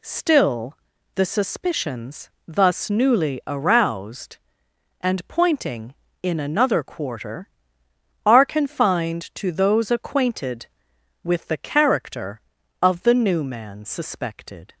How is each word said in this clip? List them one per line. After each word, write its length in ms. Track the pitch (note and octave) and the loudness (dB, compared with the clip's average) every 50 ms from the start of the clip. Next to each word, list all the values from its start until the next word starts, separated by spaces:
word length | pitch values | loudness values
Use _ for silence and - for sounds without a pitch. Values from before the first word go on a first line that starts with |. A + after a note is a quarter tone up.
Still 720 | _ - - - - - D#4+ C#4+ G#3 D3 B2 A#2 A2 C3+ - _ _ _ _ _ _ _ _ | _ -10 -12 -6 0 4 4 6 6 4 0 -2 -6 -8 -10 _ _ _ _ _ _ _ _
the 100 | - F#3+ | -2 -2
suspicions 1040 | - - G#3+ G3 - - - - F4+ E4 - - D#3 C3 A#2+ A#2 C3 D3 - - _ _ _ _ | 0 0 -2 -2 -2 -6 -6 -4 -4 -2 -2 -4 -4 -6 -6 -8 -10 -12 -14 -18 _ _ _ _
thus 420 | - D#3 G3 G3 F3+ F3+ - - - | -6 2 4 4 4 4 0 -4 -4
newly 500 | G3+ G#3+ B3+ C4+ B3+ G3 D#3+ C#3+ C3+ B2+ _ | 0 2 2 2 2 2 0 -2 -2 -6 _
aroused, 920 | - D3 C#3 C#3 E3+ G3+ A#3+ G#3 C#3+ A2 G2 G2 G#2+ B2 - - _ - _ _ _ _ _ _ _ _ _ _ _ _ _ | -6 -6 -2 0 2 4 4 4 2 -2 -4 -8 -10 -12 -14 -16 _ -20 _ _ _ _ _ _ _ _ _ _ _ _ _
and 260 | - F#3 F#3 F3+ - | -2 -2 -2 -2 -4
pointing 680 | _ - - E4+ F4+ D#4+ - - D#3 B2 A2+ A2 A#2+ - _ _ _ _ _ - | _ 0 0 2 2 0 -2 -4 -8 -6 -6 -10 -12 -16 _ _ _ _ _ -4
in 160 | F3 E3+ D#3 | -2 -2 -2
another 440 | C#3+ C#3+ D3+ G3 B3 B3+ A3+ E3 C3+ | -2 -2 2 2 2 2 2 -2 -2
quarter, 640 | - - - D3+ C3 A#2+ G#2 - A2 A2 D3 G3 _ _ _ _ _ _ _ _ _ _ _ _ _ _ _ _ | -4 -8 -8 -6 -6 -6 -8 -8 -8 -8 -10 -10 _ _ _ _ _ _ _ _ _ _ _ _ _ _ _ _
are 200 | G#3 A3+ B3+ C4+ | 6 8 8 6
confined 880 | - - D#4 C#4+ C4+ - - A#3+ G3 F3+ E3+ E3 E3 E3 E3+ - - _ | 6 2 -2 -2 -2 0 2 2 2 4 0 0 -2 -4 -6 -8 -10 _
to 160 | - - F#3 | -6 -6 -4
those 400 | D#3+ E3 F#3+ G3 G#3+ A3+ A3+ - | 0 2 2 2 2 2 2 0
acquainted 760 | A#3+ A#3 - - - C#4 B3+ B3 A3+ - - B2+ B2 A#2 - _ _ _ _ _ _ _ _ _ _ _ _ | -2 -2 -4 -4 -2 0 0 0 -2 -4 -6 -6 -6 -8 -12 _ _ _ _ _ _ _ _ _ _ _ _
with 240 | E3+ F3 E3 _ | -2 -2 -2 _
the 100 | - D#3+ | -4 -6
character 840 | - - - - C#4+ D4+ C#4 F3+ B2+ _ - - B2 G2+ G2 G#2 - _ _ _ _ _ _ _ _ | -6 -4 -2 0 2 4 4 2 0 _ -8 -10 -8 -8 -8 -10 -12 _ _ _ _ _ _ _ _
of 220 | - F#3 F3+ F3 - | 2 2 2 4 2
the 100 | A#3 A#3+ | 4 4
new 300 | B3 A#3 G3+ F3 E3 D3 | 4 4 2 2 0 -2
man 420 | C3+ B2 A#2 A2 G#2 G2+ G#2 G#2 | -4 -6 -8 -8 -10 -12 -12 -12
suspected. 840 | - - - - - - _ C3+ A2+ - - - - G#2 E2 E2 - _ _ | -10 -8 -8 -8 -10 -8 _ -8 -8 -8 -12 -16 -16 -16 -16 -16 -20 _ _